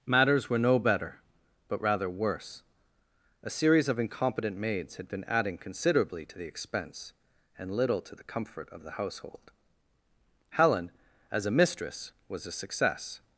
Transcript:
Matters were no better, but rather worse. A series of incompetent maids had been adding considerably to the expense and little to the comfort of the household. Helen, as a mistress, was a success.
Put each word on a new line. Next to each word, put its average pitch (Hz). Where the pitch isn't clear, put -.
Matters 131
were 120
no 123
better, 101
but 104
rather 101
worse. 92
A 113
series 156
of 120
incompetent 113
maids 104
had 90
been 98
adding 101
considerably 101
to -
the 87
expense -
and 95
little 117
to -
the -
comfort -
of 85
the 80
household. -
Helen, 107
as 104
a 101
mistress, -
was 92
a 85
success. -